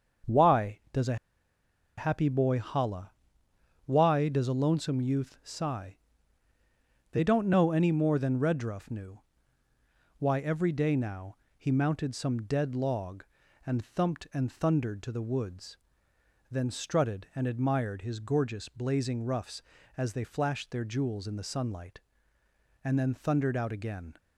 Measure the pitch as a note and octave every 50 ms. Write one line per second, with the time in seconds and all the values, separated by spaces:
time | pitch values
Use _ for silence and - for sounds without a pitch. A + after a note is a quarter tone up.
0 | _ _ _ _ - - A2+ C3+ D#3+ E3+ C#3+ A#2 G#2 G2+ G#2 _ _ _ - C#3
1 | B2 B2+ A#2+ - _ _ _ _ _ _ _ _ _ _ _ _ _ _ _ -
2 | - D#3+ D3+ - D#3 C#3+ B2+ C3+ C3 C3 B2+ B2 A2 - - C#3+ B2+ A2 G2+ F2+
3 | F#2+ - _ _ _ _ _ _ _ _ _ _ _ _ _ _ _ - C3 D3
4 | D#3+ E3+ D3+ C#3+ D3 D#3 C3+ C#3 B2 B2+ C3 B2+ C#3 D3+ E3 D#3 - - C#3 B2+
5 | B2+ B2+ C3+ C#3 C3 - - - _ - - - E3+ D3+ C3 G#2 F#2 F#2 - _
6 | _ _ _ _ _ _ _ _ _ _ _ _ _ _ _ _ _ _ _ _
7 | _ _ - - E3 F#3 A3+ A3+ G#3 G3 F#3 F#3+ E3+ E3 E3 D#3+ F3 F3 D#3+ D#3
8 | D#3 D#3 D3+ C#3+ C3+ C3 C3 B2 C3+ D#3+ E3+ C#3 A#2 A#2 G#2 G2 - - A#2 G#2
9 | G2 F#2+ F#2+ - _ _ _ _ _ _ _ _ _ _ _ _ _ _ _ _
10 | _ _ _ _ C#3 C#3 C3+ C#3 C#3 D3+ D#3+ D#3 F3+ F3 D#3 C3+ D3 D#3 D3+ C3+
11 | A#2+ G#2+ G2 F#2+ F#2 G2 - _ _ _ _ _ - C#3 C3 C3+ C#3+ D3+ D#3 -
12 | D3+ C#3 A#2+ - - C3+ B2 A#2 G#2+ G#2 C#3+ C#3+ D3+ C#3 B2 B2+ C3 C3+ C3 G#2+
13 | F#2+ F2+ G2 F#2+ - _ _ _ _ _ _ _ _ C3 B2+ A#2+ A2 - _ -
14 | F3 F3 D#3+ - - - - C#3+ C3 A#2 - - - D#3+ D#3+ D3+ C3 A2+ G#2 G2+
15 | - C3 A2+ A#2+ A2+ A2+ B2+ C3+ A2+ F#2+ F2+ F#2+ - - - _ _ _ _ _
16 | _ _ _ _ _ _ _ _ _ _ B2 C3 B2 B2+ - - - - - E3
17 | C#3+ A2+ G#2 F#2+ F#2 _ _ C3+ B2+ B2+ A#2 A#2 C3 C3+ C3+ C3+ A#2+ G#2 G2+ G2
18 | F#2 A#2+ A2+ G#2+ G#2+ A2 C#3 D3+ C#3+ A2+ A2+ G2+ - - _ A2+ B2 C3 C#3 C#3
19 | B2 B2+ B2 A#2 A2+ B2 C3 A#2+ G2 - - - _ _ - - - _ _ -
20 | B2+ A#2+ G2+ B2+ A2+ - - - C#3+ C#3+ C#3 - - _ - A#2+ A#2 G#2+ A2 C3
21 | C#3 B2 A2 G#2 G2 A2 G#2 G2+ F#2+ - - C#3 B2+ A#2 G2+ F2 F2 - _ -
22 | _ _ _ _ _ _ _ _ _ _ _ _ _ _ _ _ - C3+ C3 C3+
23 | C3 C3 B2 - - D#3 D3 D3 C3+ C3+ B2 B2 A#2 A2+ A2 G2+ G#2 A2 G#2 F#2
24 | F2 E2 D#2+ - _ _ _